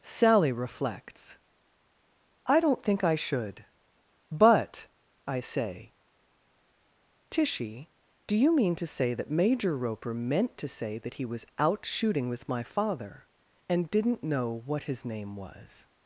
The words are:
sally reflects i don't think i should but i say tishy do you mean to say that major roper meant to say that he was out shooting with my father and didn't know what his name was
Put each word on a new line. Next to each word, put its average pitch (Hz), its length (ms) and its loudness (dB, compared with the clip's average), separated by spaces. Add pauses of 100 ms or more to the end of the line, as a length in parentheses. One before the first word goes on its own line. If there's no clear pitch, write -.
sally 214 500 4
reflects - 840 -6 (1080)
i 294 120 6
don't 320 220 2
think 202 220 2
i 165 120 4
should 117 500 -4 (640)
but 170 560 4 (400)
i 131 140 -2
say 110 520 -6 (1400)
tishy 127 640 -2 (340)
do 208 100 0
you 294 200 4
mean 185 200 4
to 165 120 -6
say 123 260 0
that - 160 -4
major 185 480 2
roper 117 360 -4
meant 131 440 0
to 147 100 -6
say 110 300 -6
that 117 180 -10
he 131 100 -6
was 117 200 -8 (120)
out 165 280 2
shooting 156 420 0
with 120 220 -6
my 120 140 -2
father 165 640 -6 (420)
and 175 200 0
didn't 220 340 0
know 131 280 -2
what 131 320 -4
his 135 220 -6
name 104 300 -6
was - 520 -14 (180)